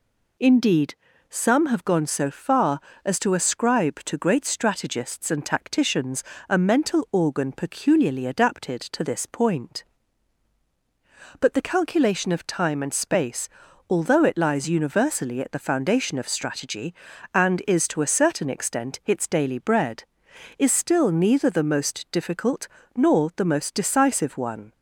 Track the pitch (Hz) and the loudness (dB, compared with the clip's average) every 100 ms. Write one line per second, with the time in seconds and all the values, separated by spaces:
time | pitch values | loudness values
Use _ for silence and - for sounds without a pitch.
0 | _ _ _ _ 254 254 220 160 143 - | _ _ _ _ 4 6 6 4 2 -6
1 | _ _ _ - - 262 320 220 - 165 | _ _ _ -2 2 2 2 0 0 0
2 | 151 - 143 - - 262 175 143 - - | 0 -2 -4 -4 0 2 2 -2 -8 -8
3 | - 185 202 185 - - 233 247 156 - | -4 -2 0 0 0 0 0 2 0 -4
4 | - 151 - 285 - - 226 190 - 120 | -8 -2 0 0 -2 -2 -2 -2 -6 -6
5 | 123 - - 151 - - - - 277 160 | -8 -10 -4 -4 -2 -4 -2 -2 0 -2
6 | 131 131 - - - 185 185 254 311 330 | -4 -8 -10 -20 -2 0 2 2 2 -2
7 | - 190 160 143 135 - 170 - - 320 | 0 0 0 0 -4 -6 -10 -4 2 4
8 | 196 131 127 131 240 - - 123 - - | 4 0 -6 0 0 0 -10 -10 -10 -6
9 | 151 - - - 233 156 117 - - _ | -4 -4 -8 -2 0 0 -6 -16 -18 _
10 | _ _ _ _ _ _ _ _ _ _ | _ _ _ _ _ _ _ _ _ _
11 | _ - - - 254 - - 370 349 349 | _ -20 -20 0 2 2 0 -2 0 2
12 | 233 185 - 170 - - 170 143 139 - | 2 2 -2 -4 -4 -2 -2 -2 -4 -6
13 | - 165 123 - - - - _ _ 175 | -2 0 0 -6 -12 -16 -20 _ _ 0
14 | 156 302 254 - 160 143 143 165 151 196 | 4 4 4 2 0 0 0 0 0 2
15 | 285 - 131 123 - 143 - 135 135 247 | 0 -2 -6 -6 -6 -6 -4 -2 0 0
16 | - 139 - - 123 - 139 110 143 - | 0 -6 -6 -6 -6 -8 -10 -10 -10 -12
17 | - - - 190 185 180 - 175 - - | -20 -20 -2 2 2 0 2 0 0 -2
18 | 147 - 311 - 143 - - 123 120 - | -2 2 2 0 -6 -6 -6 -6 -8 -8
19 | - 202 - 165 139 127 - 220 135 113 | -4 -2 0 0 0 -2 0 0 0 -6
20 | - _ _ - - - 269 - - 349 | -18 _ _ -20 -20 0 0 0 0 2
21 | 247 165 190 277 262 175 151 147 143 - | 4 4 4 4 2 2 0 0 -2 -8
22 | - 175 - 175 233 - - - _ - | -6 -6 -4 -4 -2 -4 -12 -18 _ 0
23 | 320 185 151 - 185 147 - - - 269 | 4 4 2 0 0 0 -2 -4 0 2
24 | 269 - 143 - 120 110 104 _ | 2 2 -4 -4 -6 -6 -14 _